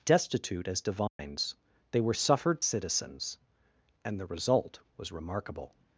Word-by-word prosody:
Destitute 125 Hz, -, +3 dB
as 95 Hz, 0 st, 0 dB
divines, 95 Hz, -9 st, -2 dB, 0.4 s
they 120 Hz, -, +4 dB
were 115 Hz, 0 st, +2 dB
suffered 165 Hz, +3 st, +4 dB
citizens; 95 Hz, -, 0 dB, 0.7 s
and 105 Hz, -2 st, -4 dB
the 95 Hz, -, -8 dB
result 85 Hz, -2 st, +1 dB, 0.2 s
was -, -, -8 dB
remarkable. 85 Hz, +5 st, -8 dB
100 Hz, 120 wpm, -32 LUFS, 85-115 Hz, 0.7 s, they